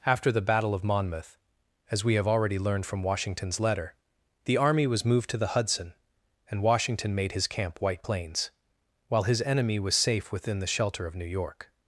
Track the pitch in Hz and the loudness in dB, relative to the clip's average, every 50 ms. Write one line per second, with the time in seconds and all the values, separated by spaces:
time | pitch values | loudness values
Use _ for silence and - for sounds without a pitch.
0 | - 135 127 120 - 143 113 113 98 110 110 110 110 107 101 95 92 104 101 101 | 4 2 2 4 2 2 2 2 2 4 2 2 2 2 0 0 0 0 0 0
1 | 98 90 82 80 - - - _ _ _ _ _ _ _ _ _ _ _ 113 101 | 0 -2 -4 -8 -10 -12 -20 _ _ _ _ _ _ _ _ _ _ _ -4 0
2 | 101 117 110 104 98 107 110 113 110 101 101 95 98 104 101 98 92 - - 98 | 2 2 2 4 4 4 2 2 2 2 0 0 0 0 0 0 -2 -4 -4 -2
3 | 92 95 95 - - 101 92 - - 92 87 - 107 110 107 92 82 - - _ | -2 -2 -2 -2 -2 -6 -6 -6 -4 -6 -2 0 0 0 0 -2 -4 -8 -12 _
4 | _ _ _ _ _ _ _ _ _ - 123 120 139 147 156 156 147 131 117 104 | _ _ _ _ _ _ _ _ _ 0 2 4 4 4 4 4 2 2 2 2
5 | - 120 120 123 113 - - 110 107 - - 123 113 101 - - 90 85 - _ | 2 4 2 2 2 -2 -4 -2 -2 0 0 0 0 0 -2 -4 -4 -12 -14 _
6 | _ _ _ _ _ _ _ _ _ - 107 101 101 113 117 117 - - 113 - | _ _ _ _ _ _ _ _ _ -8 -4 0 2 4 4 2 2 -2 -2 -2
7 | - 107 98 98 95 95 - 98 - - - - 101 85 - - 98 98 92 - | -2 -2 0 0 -2 -2 -2 -2 -4 -2 -2 -4 -4 -6 -4 -2 -2 -2 -2 -4
8 | - - 107 92 85 80 85 - - - _ _ _ _ _ _ _ _ _ _ | -4 -4 -4 -4 -4 -6 -6 -6 -6 -6 _ _ _ _ _ _ _ _ _ _
9 | _ _ 120 110 95 117 123 113 120 139 139 139 120 113 107 104 98 95 - - | _ _ 0 2 2 2 0 0 2 0 0 2 2 0 0 0 0 0 0 2
10 | - 127 113 104 - - - 95 - 113 104 98 92 - - - 110 101 - - | 2 2 0 0 -2 -4 -8 -6 -4 -4 -4 -4 -2 -4 -2 0 -2 -2 -2 -4
11 | 92 82 85 92 85 85 90 95 87 73 - _ - _ _ _ _ | -8 -6 -6 -8 -8 -4 -4 -4 -4 -4 -8 _ -20 _ _ _ _